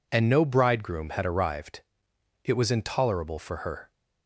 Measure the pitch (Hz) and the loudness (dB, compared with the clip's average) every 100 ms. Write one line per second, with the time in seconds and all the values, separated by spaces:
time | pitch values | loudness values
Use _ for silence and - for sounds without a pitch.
0 | _ 117 113 139 160 127 123 117 101 82 | _ 2 4 4 4 4 4 2 -2 -6
1 | 78 - 92 87 85 73 - - _ _ | -4 -2 0 0 0 -2 -10 -20 _ _
2 | _ _ _ _ - 120 113 117 - - | _ _ _ _ -2 0 2 0 0 0
3 | 127 92 80 80 - 85 90 73 - _ | 0 0 -4 -8 -8 -8 -6 -8 -14 _
4 | _ _ | _ _